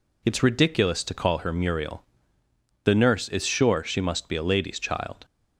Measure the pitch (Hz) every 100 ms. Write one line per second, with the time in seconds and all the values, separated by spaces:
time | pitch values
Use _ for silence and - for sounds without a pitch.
0 | _ _ 117 - 127 120 160 156 95 85
1 | - 95 92 80 87 85 90 82 76 85
2 | _ _ _ _ _ _ _ _ - 104
3 | 123 104 - 98 - - 131 85 - -
4 | 92 85 _ 80 82 98 87 - - -
5 | - - - _ _